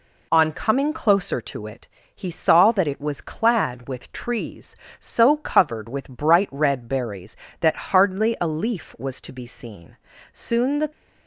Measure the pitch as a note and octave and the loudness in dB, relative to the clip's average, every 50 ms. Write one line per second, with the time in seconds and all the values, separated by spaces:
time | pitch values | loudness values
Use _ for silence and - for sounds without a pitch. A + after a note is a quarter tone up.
0 | _ _ _ _ _ _ E3+ D#3+ D#3 D#3+ D#3 - - - A#3 C4 C#4 D4+ D4 - | _ _ _ _ _ _ 2 2 2 2 -2 -4 -2 0 0 2 0 -2 -4 0
1 | - A3 G3+ G3 - - D#3+ B2 - - - A#2 G#2 G#2+ G#2 - - _ _ _ | 2 4 4 4 2 -2 -4 -4 -4 -8 -10 -8 -8 -8 -10 -12 -18 _ _ _
2 | _ _ _ - - F3+ D#3+ - - - E3 E3+ F#3+ A3 A#3 G#3+ E3 D3+ C#3+ _ | _ _ _ -8 -6 -6 -4 -2 2 4 6 6 6 6 4 2 0 -2 -2 _
3 | C#3+ D3+ C#3+ - - - - - A3 A3+ A#3+ A3 E3 C3 B2 A#2+ B2 C3+ C3 B2 | -6 -6 -6 -6 -8 -10 -8 0 0 2 2 2 -2 -4 -6 -10 -8 -8 -8 -8
4 | - - - - - A#3+ A#3+ A3+ F3 A#2 - F#2+ - - - _ - - - _ | -8 -14 -14 -10 -6 -4 -4 -2 -4 -6 -8 -6 -8 -8 -8 _ -16 -20 -16 _
5 | - - - - A#3 C4+ D4+ D4+ _ - - G#3 E3+ - A#2 A2 G#2 A#2 B2 C#3 | -2 0 4 6 6 6 4 2 _ 2 4 4 4 4 -2 -8 -6 -6 -8 -8
6 | - - B2+ - D3 D#3 E3 F3+ G#3 - C#3 C#3 D3+ C#3 C#3 B2+ A#2+ A#2 C3+ C3 | -8 -8 -8 -2 4 4 4 4 4 -2 -2 0 0 0 0 -2 -4 -4 -2 -2
7 | B2 A2+ G2+ F#2+ F2 A2 - - - - - _ - D#3+ - - - - - F#3 | -2 -4 -6 -8 -10 -14 -16 -16 -18 -20 -8 _ 0 0 0 0 -6 2 4 4
8 | G3 G3 F#3 F#3+ G#3+ A#3 A3+ - F3 D#3+ D#3 D#3 F#3 A#3+ A#3 E3 - - - - | 4 4 2 -2 0 0 0 0 -2 -2 -2 -2 -2 -2 -2 -4 -6 -14 -12 -6
9 | B2 C3+ B2+ - - - C3 B2+ A#2+ A#2 - - - A#2 G#2 F2 E2+ - - _ | -6 -6 -6 -6 -10 -10 -10 -10 -10 -8 -8 -8 -8 -10 -10 -12 -16 -18 -20 _
10 | _ _ - - - _ _ - - - A#3 A#3 B3 C4+ C#4+ D4 D4+ D4+ _ _ | _ _ -20 -20 -20 _ _ -8 -4 0 0 2 2 0 0 0 -2 -4 _ _
11 | _ _ _ _ _ | _ _ _ _ _